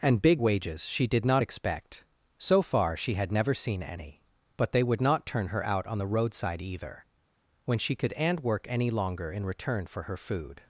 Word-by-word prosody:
And 130 -8 +4
big 165 0 +6
wages 95 -8 +1
she 130 - +1
did 120 +2 +1
not 130 -1 +5
expect; 120 - -4 0.3
so 190 +1 +5
far 80 - +1
she 110 +6 -1
had 100 +1 -2
never 110 +6 +2
seen 105 -6 -1
any; 80 -4 -11 0.4
but - - 0
they 125 - +5
would 120 -1 +1
not 145 +4 +3
turn 110 -6 -2
her 100 +1 -3
out 100 -2 -1
on 110 -2 -4
the 100 - -2
roadside 105 -5 -1
either, 95 -2 -10 0.6
when 120 -2 +1
she 135 +5 +1
could 120 -4 -2
and 165 +3 +1
work 110 -6 -1
any 120 0 +1
longer 95 -6 -3
in 100 +1 -5
return 95 +1 -3
for - - -9
her - - -7
food. - - -8
110 Hz, 210 wpm, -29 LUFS, 95-125 Hz, 0.6 s, big